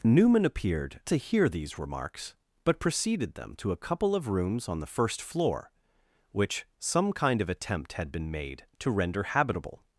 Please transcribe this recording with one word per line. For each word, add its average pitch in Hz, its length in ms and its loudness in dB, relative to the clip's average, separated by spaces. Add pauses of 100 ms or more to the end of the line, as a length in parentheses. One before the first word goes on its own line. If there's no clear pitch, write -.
Newman 202 420 8
appeared 80 600 -2
to 165 100 2
hear 185 320 2
these 80 280 -4
remarks, 71 600 -8 (260)
but 170 160 2
preceded 175 560 -2
them - 220 -12
to 95 160 -2
a 85 40 0
couple 101 380 -2
of 123 140 -2
rooms 95 400 0
on 85 100 -4
the 76 80 -6
first - 340 -2
floor, - 520 -2 (580)
which - 360 -2 (120)
some 190 340 0
kind 127 280 2
of 85 80 0
attempt 85 460 -4
had 76 180 -6
been 80 180 -4
made 71 340 -8 (120)
to - 140 -2
render 95 320 0
habitable. 110 600 -2 (140)